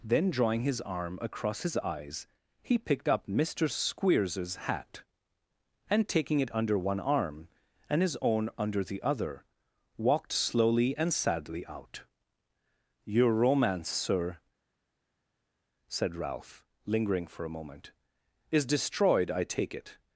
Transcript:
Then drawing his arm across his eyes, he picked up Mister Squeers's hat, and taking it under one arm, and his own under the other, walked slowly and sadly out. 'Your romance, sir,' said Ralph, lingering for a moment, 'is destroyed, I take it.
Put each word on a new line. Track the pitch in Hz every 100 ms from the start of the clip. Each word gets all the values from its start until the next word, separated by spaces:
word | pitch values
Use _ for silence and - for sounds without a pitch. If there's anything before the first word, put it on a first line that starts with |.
Then | 110 123 185
drawing | 127 117 113
his | 131 120
arm | - 92 87 90
across | 117 - 107 -
his | 175 113
eyes, | 92 78 73 - - _ _ _
he | - 240
picked | - 139 -
up | 107 -
Mister | 104 160 - 156
Squeers's | - - - 196 143 95 95 90 92 -
hat, | 85 - - _ _ _ _ _ _ _ _ _
and | 214 214
taking | 160 143 151
it | 135
under | 113 110 104
one | 92 98
arm, | 127 143 87 76 85 _ _ _ _
and | 151
his | 180 -
own | 131 110 110 -
under | 107 101
the | 95 98
other, | - 135 85 69 _ _ _ _ _ -
walked | 113 151 _
slowly | - - 120 113 117 123 139
and | 170
sadly | 165 - 82 78 82 -
out. | 73 65 - - _ _ _ _ _ _ _ _ _
'Your | - 107 123
romance, | 110 123 139 117 90 85
sir,' | - - 95 87 87 _ _ _ _ _ _ _ _ _ _ _ _ _ _ _
said | - 95 85
Ralph, | 76 64 - - _ _
lingering | - 110 107 92 87
for | -
a | 82 80
moment, | 76 71 - _ _ _ _ _ _
'is | 156 127
destroyed, | 143 - - 202 113 87
I | 87
take | 90 - 92
it. | - - - _